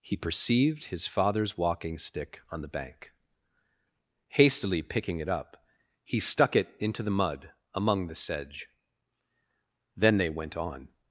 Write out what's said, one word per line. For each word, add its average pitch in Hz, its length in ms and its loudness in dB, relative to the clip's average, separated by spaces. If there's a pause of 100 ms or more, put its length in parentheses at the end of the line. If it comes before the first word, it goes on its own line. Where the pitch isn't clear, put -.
He - 160 -4
perceived 127 680 2
his - 200 -6
father's 104 520 0
walking 85 420 -2
stick - 420 -8 (100)
on 82 100 -6
the 71 60 -8
bank; 67 440 -10 (1160)
hastily 107 520 4
picking 85 380 -4
it 78 100 -4
up 82 280 -6 (460)
he - 160 -2
stuck - 360 2
it 101 240 2
into 107 240 -2
the 104 80 -2
mud 87 400 -2 (220)
among 98 340 0
the 82 80 -10
sedge. 71 520 -8 (1300)
Then 107 220 4
they 90 120 2
went 78 280 -6
on. 71 340 -6 (180)